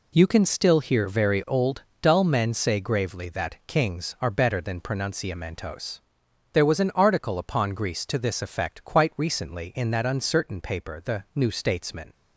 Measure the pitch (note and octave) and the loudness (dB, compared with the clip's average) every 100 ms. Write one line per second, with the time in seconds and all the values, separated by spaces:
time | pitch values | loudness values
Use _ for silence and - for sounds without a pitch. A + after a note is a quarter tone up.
0 | _ D#3+ F#3+ A3+ F#3 - F#3+ D#3+ - B2 | _ 4 6 6 4 2 4 4 2 0
1 | F#2+ G#2 G2+ G2+ - C3 B2+ C#3 _ _ | 2 2 2 2 0 0 0 -4 _ _
2 | D#3+ F3 F#3 C3+ A2+ A2+ - G#2 F#2+ G#2+ | 4 4 4 2 2 0 0 0 0 0
3 | F#2 F2+ F2 F#2 E2+ - - D#3+ A2+ F2 | 0 -6 -8 -6 -6 -8 -4 -2 0 -4
4 | - - B2+ G2+ B2 G2 E2 F2+ - G2+ | -10 -4 -2 2 0 0 -4 -8 -4 -4
5 | G2 F#2+ F#2+ F2 E2 E2 D#2+ - - - | -4 -4 -8 -6 -10 -10 -10 -10 -12 -14
6 | _ _ _ _ _ D#3+ D3 D#3 G3 - | _ _ _ _ _ 2 4 4 0 4
7 | G3+ G3 - F2+ - A#2 G2+ G2 G2+ - | 4 4 -2 -6 -2 0 0 -2 -4 -4
8 | - C#3 A2+ - G#2 - E2+ - - D#3+ | -4 -2 -2 -4 -6 -4 -4 -6 0 2
9 | D#3 - D#3 - D#2+ F2 E2+ - A#2 A2+ | 2 0 -4 -4 -6 -8 -8 -4 -2 0
10 | B2 C3+ - F#3+ - F#2+ - F#2 - D#2 | -2 -2 0 0 0 -10 -6 -6 -6 -10
11 | G2+ G#2+ - C#3 B2 - - F2+ - E2 | -6 -6 -6 0 0 0 -2 -2 -6 -12
12 | D#2+ _ _ | -16 _ _